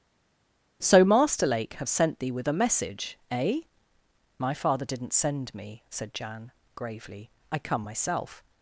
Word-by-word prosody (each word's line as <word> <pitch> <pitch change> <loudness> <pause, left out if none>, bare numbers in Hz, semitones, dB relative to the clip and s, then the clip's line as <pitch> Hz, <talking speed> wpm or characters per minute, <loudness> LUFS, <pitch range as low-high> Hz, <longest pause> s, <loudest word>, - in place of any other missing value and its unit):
"So 185 -2 +9
Master 235 +10 +5
Lake 110 -2 -2
have - - -8
sent 160 -2 +2
thee 130 0 -4
with 125 +2 -6
a 145 +3 0
message, 215 - 0
eh?" 170 - -1 0.8
"My 130 +2 -2
father 135 -2 0
didn't 130 -3 -7
send 145 -6 +1
me," 105 +2 -14
said 110 -1 -8
Jan, 110 +3 -10 0.2
gravely. 110 -2 -11 0.2
"I 155 - -1
come 120 - -3
myself. 105 +1 -4
130 Hz, 145 wpm, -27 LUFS, 110-155 Hz, 0.8 s, So